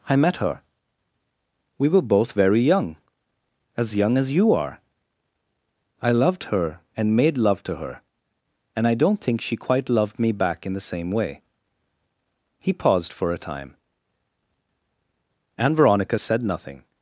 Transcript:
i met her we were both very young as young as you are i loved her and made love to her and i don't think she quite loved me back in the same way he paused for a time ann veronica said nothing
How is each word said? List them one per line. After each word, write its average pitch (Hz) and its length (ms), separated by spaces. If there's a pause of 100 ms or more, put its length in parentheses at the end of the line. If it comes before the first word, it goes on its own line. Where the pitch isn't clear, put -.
i 135 80
met 151 220
her 82 240 (1200)
we 147 80
were 175 140
both 107 300
very 101 280
young 127 340 (840)
as 107 180
young 107 220
as 135 160
you 202 180
are 76 300 (1200)
i 120 100
loved 139 400
her 85 300 (120)
and 107 220
made 143 220
love 104 260
to 82 140
her 67 240 (760)
and 113 100
i 117 80
don't 175 280
think 117 180
she - 160
quite 131 320
loved 107 320
me 113 140
back 92 320
in 95 80
the 95 80
same 87 280
way 95 300 (1200)
he 180 140
paused 95 400
for 87 180
a 85 60
time 69 400 (1800)
ann 139 180
veronica 107 460
said 117 240
nothing 78 420 (180)